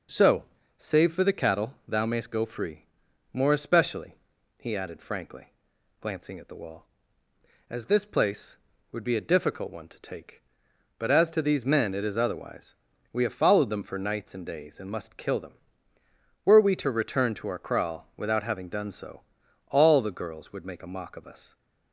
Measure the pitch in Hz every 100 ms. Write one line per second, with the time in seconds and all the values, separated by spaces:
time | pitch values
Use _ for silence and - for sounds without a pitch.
0 | - - 190 95 - _ _ _ - 156
1 | 165 165 190 196 117 98 117 - - 107
2 | 113 117 - 110 110 - 90 78 _ _
3 | _ _ _ 127 139 147 - 175 147 92
4 | 80 - _ _ _ _ 120 101 92 82
5 | - 101 80 65 - _ _ _ _ _
6 | 110 95 - 92 73 85 82 80 _ _
7 | _ _ _ _ _ _ _ 123 113 202
8 | - 147 107 104 - - _ _ _ 117
9 | 107 113 95 180 - - 92 90 78 -
10 | - 87 - - _ _ _ _ _ _
11 | 113 147 165 160 147 147 117 151 107 98
12 | 104 101 120 82 80 76 - _ _ _
13 | _ 123 120 - 165 196 120 107 90 98
14 | 98 107 - 98 87 80 73 - 95 107
15 | - - - 120 76 _ _ _ _ _
16 | _ _ _ _ - 214 202 190 139 113
17 | 107 139 123 107 104 92 - 117 87 82
18 | - - 107 110 113 95 90 104 104 -
19 | 78 - _ _ _ _ _ 139 160 147
20 | 107 90 87 80 - 98 87 87 87 92
21 | 85 - - - - _ _ _ _